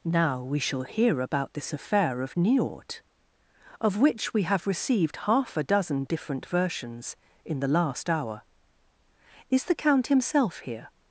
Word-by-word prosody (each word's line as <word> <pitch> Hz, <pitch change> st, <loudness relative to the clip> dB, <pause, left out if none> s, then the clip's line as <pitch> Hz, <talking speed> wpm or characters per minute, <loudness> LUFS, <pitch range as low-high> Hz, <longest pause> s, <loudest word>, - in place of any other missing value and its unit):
"Now 165 Hz, -6 st, +1 dB
we 140 Hz, +3 st, -2 dB
shall 130 Hz, -1 st, -1 dB
hear 220 Hz, -, +2 dB
about 140 Hz, +2 st, -2 dB
this 150 Hz, +2 st, -6 dB
affair 150 Hz, -4 st, 0 dB
of 130 Hz, -, -6 dB
Niort, 210 Hz, +10 st, 0 dB, 0.8 s
of 210 Hz, -3 st, +1 dB
which 255 Hz, -1 st, +3 dB
we 215 Hz, -3 st, +2 dB
have 190 Hz, +1 st, 0 dB
received 195 Hz, -, +1 dB
half 230 Hz, -1 st, +2 dB
a 155 Hz, -, +1 dB
dozen 155 Hz, -5 st, +1 dB
different 145 Hz, -2 st, -5 dB
versions, 130 Hz, -10 st, -3 dB, 0.3 s
in 155 Hz, -5 st, -4 dB
the 135 Hz, -, -1 dB
last 155 Hz, +1 st, 0 dB
hour. 115 Hz, -10 st, -2 dB, 1.1 s
Is 260 Hz, 0 st, +2 dB
the 350 Hz, -, +2 dB
count 285 Hz, -5 st, +3 dB
himself 265 Hz, -, +2 dB
here?" 115 Hz, -3 st, -10 dB
170 Hz, 150 wpm, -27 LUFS, 135-220 Hz, 1.1 s, which